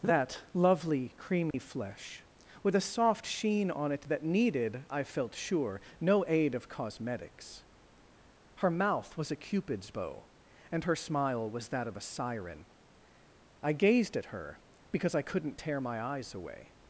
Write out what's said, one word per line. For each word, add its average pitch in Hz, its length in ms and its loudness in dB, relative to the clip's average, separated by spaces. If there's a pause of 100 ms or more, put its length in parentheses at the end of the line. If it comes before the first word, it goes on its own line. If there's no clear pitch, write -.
That 160 380 2 (140)
lovely 165 600 4
creamy 165 440 0
flesh, - 640 -8 (380)
with 196 120 4
a 196 60 6
soft 226 420 2
sheen 208 460 0
on 147 220 0
it 143 180 -2
that 151 140 0
needed, 147 640 2
I 139 140 -2
felt 127 320 -4
sure, 123 440 0 (200)
no 190 280 4
aid 156 280 4
of 120 120 -6
cosmetics. 110 1000 -8 (920)
Her 185 140 4
mouth 180 440 0
was 156 140 -4
a 151 60 -2
Cupid's 135 560 -4
bow, 85 380 -6 (440)
and 165 140 -2
her 165 120 2
smile 135 540 0
was 113 200 -6
that 120 180 -2
of 101 100 -8
a 101 40 -10
siren. 95 680 -6 (960)
I 151 100 2
gazed 202 420 4
at 120 120 -2
her, 78 320 -10 (320)
because - 240 0
I 143 80 2
couldn't 156 360 -4
tear 147 220 -4
my 120 220 -4
eyes 131 320 -6
away. 85 380 -10 (180)